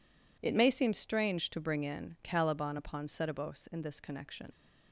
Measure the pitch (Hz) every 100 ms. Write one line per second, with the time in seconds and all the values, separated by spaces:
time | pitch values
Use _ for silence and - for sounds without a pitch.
0 | _ - _ _ - 196 247 - 240 208
1 | - 220 214 175 - 170 160 151 143 147
2 | 175 165 - 170 160 147 147 147 - 147
3 | 147 - 160 151 151 151 - 165 156 -
4 | - 139 - - - _ _ _ _